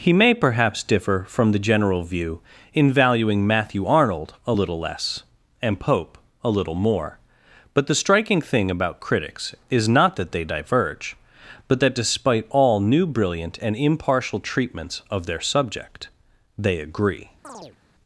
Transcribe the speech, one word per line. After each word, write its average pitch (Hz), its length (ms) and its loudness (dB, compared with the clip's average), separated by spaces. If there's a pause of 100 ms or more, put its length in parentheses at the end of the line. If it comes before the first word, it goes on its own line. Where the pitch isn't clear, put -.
He 170 120 4
may 220 200 6
perhaps 120 480 2
differ 95 460 0
from 113 240 2
the 104 80 0
general 101 420 0
view 85 380 -6 (340)
in 143 180 4
valuing 113 540 2
Matthew 107 400 0
Arnold 104 480 0 (140)
a 123 60 0
little 87 280 0
less, - 440 -8 (380)
and 104 160 -2
Pope 101 400 -2 (240)
a 120 80 -2
little 87 300 -2
more: 98 400 -2 (540)
but 139 140 0
the 151 140 0
striking 202 400 2
thing 101 300 0
about 90 300 -4
critics - 520 -4 (160)
is 113 200 2
not 156 260 4
that 90 160 -6
they 85 140 -4
diverge, 78 720 -4 (500)
but 127 140 2
that 131 180 0
despite 113 500 0
all 131 300 4
new 127 260 2
brilliant, 90 560 -2
and 107 140 -2
impartial 135 640 0
treatments - 600 -6 (100)
of 95 140 -4
their 82 160 -6
subject, - 680 -6 (500)
they 98 220 0
agree. 82 520 -4 (760)